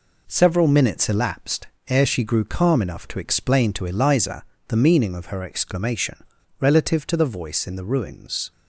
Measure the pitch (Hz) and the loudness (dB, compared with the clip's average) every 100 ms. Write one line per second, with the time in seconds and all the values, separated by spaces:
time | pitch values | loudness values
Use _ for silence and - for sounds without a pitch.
0 | _ _ - - 180 175 160 143 123 - | _ _ -10 2 2 4 4 4 2 0
1 | - 104 117 - - - - _ - 131 | -2 0 -2 -6 -10 -10 -10 _ -2 0
2 | 139 - 110 113 104 - 175 151 90 - | 2 0 0 0 0 0 2 2 0 -6
3 | - 98 85 - - 135 113 - 90 92 | -8 -10 -4 -4 0 2 2 0 -4 0
4 | 139 139 - - - _ - 113 143 170 | 2 2 0 -6 -14 _ -4 2 4 4
5 | 107 90 - 98 90 - - 92 113 117 | 2 -4 -6 -8 -6 -8 -6 -4 -4 -4
6 | - - - _ _ _ 135 156 - 160 | -6 -8 -20 _ _ _ 4 4 2 -4
7 | - 160 147 98 80 - - 95 95 131 | -2 0 0 -2 -6 -8 -6 -8 -4 -4
8 | 85 50 50 - - _ | -4 -10 -10 -8 -8 _